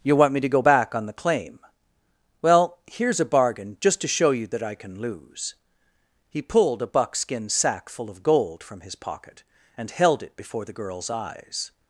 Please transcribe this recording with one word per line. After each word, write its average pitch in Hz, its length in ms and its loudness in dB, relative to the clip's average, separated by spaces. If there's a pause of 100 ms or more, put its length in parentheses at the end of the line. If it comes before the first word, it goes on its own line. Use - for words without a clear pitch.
You 143 120 4
want 143 180 6
me 139 60 0
to 135 100 -2
go 131 120 4
back 127 360 6
on 110 120 -4
the 107 60 -10
claim 135 480 -4 (800)
well, 170 460 4
here's 240 320 -2
a 165 60 0
bargain 113 560 0
just - 200 0
to 156 80 -4
show 156 220 2
you 117 180 -2
that 110 140 -6
I 107 120 -8
can 95 260 -16
lose." 82 540 -10 (760)
He 151 120 -8
pulled 143 420 2
a 117 40 -4
buckskin 113 640 -2
sack 104 400 -2
full 117 220 -10
of 92 120 -18
gold 107 400 2
from 92 200 -18
his 98 120 -14
pocket - 480 -12 (360)
and 117 120 -8
held 165 320 2
it - 140 -16
before 107 300 -10
the 107 80 -16
girl's 92 360 -10
eyes. - 600 -10 (180)